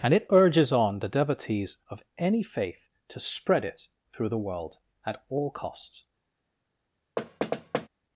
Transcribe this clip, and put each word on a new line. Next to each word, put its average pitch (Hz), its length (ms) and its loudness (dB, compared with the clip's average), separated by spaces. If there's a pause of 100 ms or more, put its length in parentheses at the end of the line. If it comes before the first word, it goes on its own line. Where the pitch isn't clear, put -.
And 123 120 4
it 214 160 0
urges 165 400 6
on 107 280 2
the 101 100 -4
devotees 120 680 -2 (120)
of - 120 -12 (160)
any 202 240 0
faith - 460 -6 (220)
to - 100 -12
spread - 440 0
it - 240 -10 (260)
through 110 160 -4
the 113 100 -2
world 90 400 -8 (260)
at - 240 -8
all 143 220 -4
costs. - 540 -12 (2000)